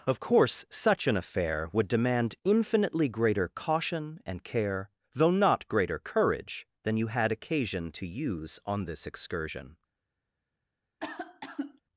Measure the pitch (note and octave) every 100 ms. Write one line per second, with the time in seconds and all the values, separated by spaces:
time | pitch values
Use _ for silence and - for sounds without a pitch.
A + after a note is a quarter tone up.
0 | - B2+ - A#3 B2+ - - - A3 G3
1 | C#3 G2+ - G2+ E2 D#2 E2 G#2+ G2+ A#2
2 | B2 B2 A#2 - F#3+ A3 A3 A3 G#3 E3
3 | D3 G#2 A2+ G2+ F2 - - D#3+ - E3
4 | D3+ D#3 - F#2 - A#2 G#2 F#2+ G2 _
5 | _ B2 D#3+ F#3+ G3 C3 - G#2+ E2+ D#2+
6 | - A3+ D#3 D#2 - - - _ - A2
7 | A2+ A#2 A2 A2 - D#3+ A2 F#2 E2 -
8 | F2+ G2+ D3+ E2+ D#2 - - G2+ E2+ D#2
9 | - - - E2+ D#2+ D2+ C#2 D#2 _ _
10 | _ _ _ _ _ _ _ _ _ _
11 | D#4+ - - - - - - _ _